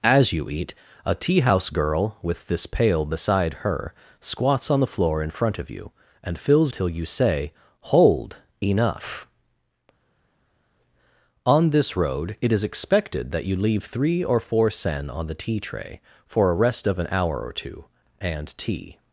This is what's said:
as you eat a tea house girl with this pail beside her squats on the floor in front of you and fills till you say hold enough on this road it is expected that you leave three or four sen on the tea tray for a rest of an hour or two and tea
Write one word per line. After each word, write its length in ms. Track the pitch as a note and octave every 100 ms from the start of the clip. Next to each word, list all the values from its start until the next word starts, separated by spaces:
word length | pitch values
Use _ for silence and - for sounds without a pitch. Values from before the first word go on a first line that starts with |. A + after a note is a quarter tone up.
as 300 | A2+ C3+ B2+
you 160 | D#2+ -
eat 240 | D2+ D#2 - - -
a 100 | -
tea 260 | F2+ - F#3
house 280 | B2+ F#2+ -
girl 480 | D#2+ D2+ D#2 G#2+ -
with 260 | E2+ E2 -
this 180 | E2+
pail 400 | - - A#2 E2
beside 500 | D2+ D#2 - F#2+ E2+
her 380 | - G#2+ D#2+ - _ - _
squats 520 | - - C3 C#3 -
on 80 | C#3
the 80 | C#3
floor 340 | - E2+ D#2
in 80 | D#2
front 300 | - A2+ -
of 100 | -
you 220 | G1+ - _ _ _
and 140 | - E2+
fills 340 | - D3 D3+
till 220 | - F#2
you 160 | E2 E2
say 460 | - B2 D2+ D2 _ _ _
hold 600 | - D3+ D3 D2 A1+ - _ _
enough 640 | G2+ G2 A2+ - - - - _ _ _ _ _ _ _ _ _ _ _ _ _ _ _ _ _ _ _ _ _
on 260 | A#2+ D3 E3
this 260 | D3 C#3
road 420 | - D2+ C2+ E2+ G#2+
it 100 | A#2+
is 120 | G#2+
expected 680 | G2+ - - G3+ - C#2 B1+
that 140 | D#2
you 100 | F#2+
leave 280 | F#2+ G#2+ G#2+
three 400 | - A#2 D3 F3
or 160 | F3 A#2+
four 320 | - A2 A2
sen 400 | - F#2 C#2+ C#2+
on 160 | C2+ D#2+
the 80 |
tea 240 | D#2+ - A2
tray 420 | - - - - _ _ _
for 220 | A#2 F#2+
a 60 |
rest 320 | E2+ A#2 B2 G#2
of 120 | F2+
an 80 | D#2+
hour 300 | F#2+ F2 C2+
or 120 | A#1
two 320 | - - - - _ _ _
and 380 | F2+ D2+ D2+ -
tea 420 | - - F2 - _